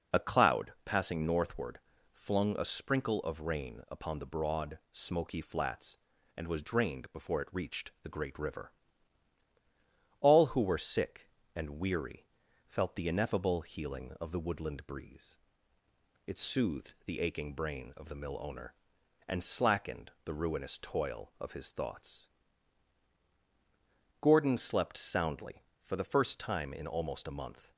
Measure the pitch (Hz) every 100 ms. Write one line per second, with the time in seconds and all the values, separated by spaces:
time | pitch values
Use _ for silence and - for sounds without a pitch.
0 | _ - - 127 98 58 - - - 101
1 | - 82 78 85 82 - 62 - _ _
2 | _ - - 101 104 101 - - - 135
3 | 131 107 - 78 78 78 65 55 - -
4 | - 76 67 78 78 78 76 73 _ -
5 | - 87 80 85 - 80 69 - - -
6 | _ _ _ - 85 80 76 117 104 65
7 | 60 - - 80 71 92 85 - - _
8 | - 80 73 - 76 - - _ _ _
9 | _ _ _ _ _ _ _ _ _ _
10 | _ _ 143 156 151 135 98 82 - -
11 | - - - _ _ 87 76 73 95 87
12 | 64 - _ _ _ _ _ - 92 -
13 | 82 87 113 101 92 87 - - 73 67
14 | 64 - 78 87 80 76 78 71 - 69
15 | - 67 - - _ _ _ _ _ _
16 | _ _ - 95 - 135 110 69 - -
17 | - - 85 78 73 67 78 69 62 -
18 | 76 73 71 69 73 64 62 _ _ _
19 | _ _ - 92 - - 120 101 - 62
20 | - _ - 76 82 76 69 - - 78
21 | 71 55 52 _ - 71 - - 62 50
22 | - - - _ _ _ _ _ _ _
23 | _ _ _ _ _ _ _ _ _ _
24 | _ _ 147 156 147 123 - 104 85 -
25 | - 95 82 71 - - _ _ - 92
26 | 95 139 135 - - 92 71 - 76 85
27 | 78 69 - 71 64 - -